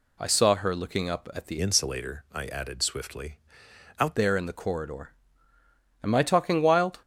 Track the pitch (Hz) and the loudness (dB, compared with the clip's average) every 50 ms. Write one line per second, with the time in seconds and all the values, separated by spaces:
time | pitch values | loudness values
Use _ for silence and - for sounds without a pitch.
0 | _ _ _ _ 104 98 - - 117 104 101 95 95 98 90 87 85 85 - 98 | _ _ _ _ -2 0 4 6 6 6 6 4 2 -2 -2 -2 -6 -4 -4 -4
1 | 90 87 87 - _ - - 87 - - 80 76 90 101 95 - - 67 65 64 | -2 -2 -4 -6 _ -12 -14 -12 -10 -8 -4 -2 0 2 2 2 0 0 -6 -6
2 | 60 65 69 73 _ _ - 78 69 - 64 69 67 65 64 64 - - - 69 | -6 -8 -10 -12 _ _ -10 -8 -8 -6 -8 -8 -8 -8 -6 -4 -4 -4 -4 -6
3 | 65 - - 67 69 76 73 _ _ _ - - - - - - - - - - | -10 -10 -12 -12 -12 -12 -14 _ _ _ -20 -20 -20 -20 -20 -20 -20 -20 -2 -2
4 | 139 156 - 120 104 98 98 95 90 87 - - - 104 87 80 78 73 67 69 | -2 0 2 0 2 2 2 0 -2 -4 -8 -6 -4 -4 -4 -4 -6 -8 -10 -12
5 | 71 - _ _ _ _ _ _ _ _ _ _ _ _ _ _ _ _ _ _ | -12 -16 _ _ _ _ _ _ _ _ _ _ _ _ _ _ _ _ _ _
6 | - 98 113 127 147 - 185 175 - - 175 160 151 156 160 175 180 185 - - | -4 0 2 2 4 4 2 2 2 2 0 4 6 6 6 4 4 0 -4 -10
7 | _ | _